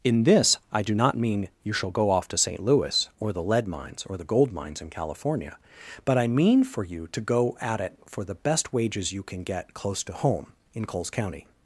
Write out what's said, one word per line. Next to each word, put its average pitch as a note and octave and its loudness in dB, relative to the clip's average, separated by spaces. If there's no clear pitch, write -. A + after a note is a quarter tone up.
In A#2 4
this, D3 6
I G#2+ 0
do G#2 0
not A#2+ 4
mean G#2 -2
you G#2+ -4
shall F#2+ -4
go G#2 2
off F#2 2
to - -4
Saint - 0
Louis, G#2+ 2
or G#2+ -2
the F2+ -4
lead A2 2
mines, D2 -10
or F#2+ -6
the F2 -10
gold A#2+ 4
mines, D2+ -8
in E2 -12
California, E2+ -6
but C3 4
I A#2+ 2
mean F#3 6
for B3+ -4
you E2+ -8
to A#2 -6
go A#2+ 2
at A2+ -2
it F#2 -8
for - -8
the F#2+ -8
best - -2
wages G#2+ 0
you G2 -6
can F#2 -10
get F2+ -6
close - -4
to - -12
home, F#2+ 0
in A2 -4
Coles F2 -6
County. F2 -4